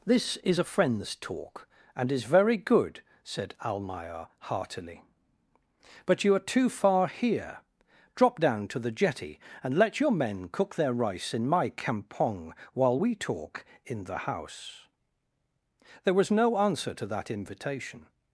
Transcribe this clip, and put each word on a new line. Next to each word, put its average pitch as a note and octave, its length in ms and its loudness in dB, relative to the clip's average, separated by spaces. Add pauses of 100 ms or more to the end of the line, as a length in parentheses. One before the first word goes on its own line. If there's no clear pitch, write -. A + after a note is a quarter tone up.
"This - 340 2
is F3 220 0
a F3 60 0
friend's A#2+ 500 0
talk, - 540 -10 (260)
and B2+ 160 -2
is C3 140 -2
very G3 320 6
good," E3+ 460 2 (200)
said - 380 -8
Almayer, F2+ 680 -6 (100)
heartily. F2+ 640 -8 (1040)
"But F3+ 180 2
you G3+ 100 6
are F#3+ 120 0
too B3+ 240 2
far F#3+ 380 4
here. F3 500 -4 (580)
Drop A#3+ 260 4
down A2 280 2
to C3 120 -6
the A#2 120 -2
jetty A2 480 -2 (240)
and C3 120 -2
let G3+ 240 4
your C#4+ 120 4
men G#2 380 -2
cook - 260 -2
their C#3 180 2
rice G#2+ 400 -2
in A#2 140 0
my D#3+ 240 2
campong A#2 840 -4 (200)
while B2+ 260 4
we A3 180 0
talk - 480 -8 (220)
in G#2+ 180 -8
the F2+ 240 -8
house." - 640 -10 (1120)
There F#3 140 4
was F#3+ 120 2
no A3 280 4
answer G3 360 0
to - 120 -6
that G2+ 260 -6
invitation. G#2+ 760 -8 (260)